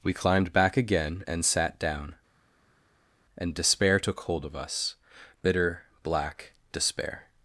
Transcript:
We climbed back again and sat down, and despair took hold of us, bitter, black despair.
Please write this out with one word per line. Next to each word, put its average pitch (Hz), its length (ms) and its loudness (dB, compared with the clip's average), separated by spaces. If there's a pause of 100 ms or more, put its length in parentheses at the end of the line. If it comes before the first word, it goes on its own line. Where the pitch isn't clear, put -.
We 95 100 0
climbed 92 380 2
back 95 260 4
again 95 500 0
and 82 180 -2
sat - 320 0
down, 73 380 -4 (1200)
and 85 180 -4
despair 98 440 4
took - 240 -2
hold 80 240 -4
of 76 100 -12
us, - 400 -6 (460)
bitter, 90 420 2 (200)
black 76 500 -2 (180)
despair. - 600 -4 (140)